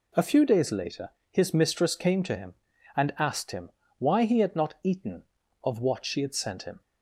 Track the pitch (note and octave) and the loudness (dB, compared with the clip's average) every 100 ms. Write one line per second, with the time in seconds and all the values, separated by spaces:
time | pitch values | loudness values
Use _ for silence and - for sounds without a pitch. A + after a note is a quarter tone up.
0 | _ - - D4 C#4+ G3 C#3+ G2+ F2 - | _ -2 4 4 6 4 4 -2 -4 -10
1 | F2+ _ _ - F#3 D#3+ D#3+ - E3+ - | -14 _ _ 0 2 4 2 2 -2 0
2 | F3+ F#3+ - G2 F#2 - _ _ - - | 0 0 -2 -6 -8 -18 _ _ -8 -2
3 | C#3+ - D3 - - F#2 F2 _ _ _ | -2 -2 -4 -4 -8 -10 -10 _ _ _
4 | C3 G3+ A3 A#3+ F#3+ D#3+ D#3 - F#3+ F#3 | 0 2 2 2 2 0 -4 -2 -4 -4
5 | G#2+ E2+ _ _ _ _ B2+ A2+ B2+ - | -6 -12 _ _ _ _ -6 -2 -2 -2
6 | - - C#3 - A2+ F#2+ - - _ _ | -4 -4 -4 -4 -6 -8 -12 -16 _ _